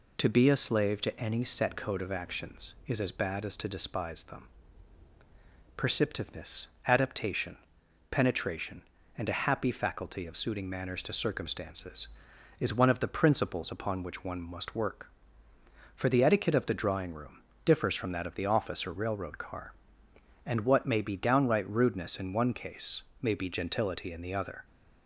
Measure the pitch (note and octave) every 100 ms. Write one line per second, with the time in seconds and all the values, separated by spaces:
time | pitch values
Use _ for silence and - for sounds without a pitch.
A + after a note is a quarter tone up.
0 | _ - B2 A#2+ C3+ C#3 - A2 G#2 G#2
1 | - - A2+ A2+ B2 - G#2 - - F#2+
2 | F#2 F#2 F2 - E2+ - - - - G#2+
3 | F#2+ - F#2+ G2 G#2 - G#2 F#2+ - F#2+
4 | E2+ D#2+ - - - - - - - -
5 | - - - - - - - - B2+ -
6 | D3 - G#2 F#2 - - - _ - B2
7 | C3 - G2+ F2+ F2 F2 _ _ _ _
8 | _ - B2+ A#2+ G2 E2 - - - _
9 | - - G#2+ G2 - C3+ B2+ - G2 -
10 | F#2 - E2+ - A#2 G#2 F#2+ F#2 F#2 F2+
11 | - - A2+ G2 F2+ - D#2+ - F2+ -
12 | - - - - - - A#2 A2 B2+ B2
13 | G#2+ - D#3 C#3+ G2 F2 D#2+ F2+ - F#2
14 | F2+ - F#2+ F2+ E2+ F2 - A2+ G#2 -
15 | - _ - - - - - - - -
16 | C3 B2 C3 G3+ F3+ C#3+ - G2+ G#2 F#2+
17 | F2+ D#2 C#2+ - _ _ - D#3 G#2 -
18 | G2 F2 F2 - G2 G#2+ - E2+ F#2 F2
19 | A2 G#2 E2+ - - F#2 - - - -
20 | - - - - - A2+ G#2+ C3+ - A2+
21 | G#2 G2 A#2+ C3+ C3 A2 F#2+ G#2+ B2 G2
22 | E2+ - F#2+ G2+ B2 - - - - -
23 | - - A#2+ G#2 F#2 - F2 - G#2 E2+
24 | F#2 E2 F2+ G2 F#2 - - - - -